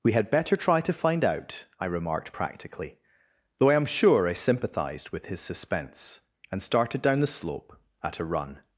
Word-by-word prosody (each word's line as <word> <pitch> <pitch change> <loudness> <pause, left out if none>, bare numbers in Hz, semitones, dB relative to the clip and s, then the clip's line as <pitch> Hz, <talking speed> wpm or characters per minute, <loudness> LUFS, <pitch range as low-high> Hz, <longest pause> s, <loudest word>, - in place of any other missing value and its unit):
"We 115 - +4
had 110 -3 +1
better 160 +7 +3
try 170 -4 +3
to 180 +3 -1
find 165 0 +1
out," - - -2
I 95 - -4
remarked 85 -3 -4
practically, - - -8 0.6
though 135 - +7
I 145 - +7
am 150 0 +3
sure 145 -10 +5
I 85 - 0
sympathised 125 +7 -1
with - - -9
his - - -6
suspense, - - -3 0.3
and 95 +1 -4
started 120 +5 +1
down 135 0 +3
the 145 - +3
slope 140 0 -5 0.2
at - - -5
a 85 - -3
run. 70 -4 -5
125 Hz, 185 wpm, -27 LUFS, 90-150 Hz, 0.6 s, though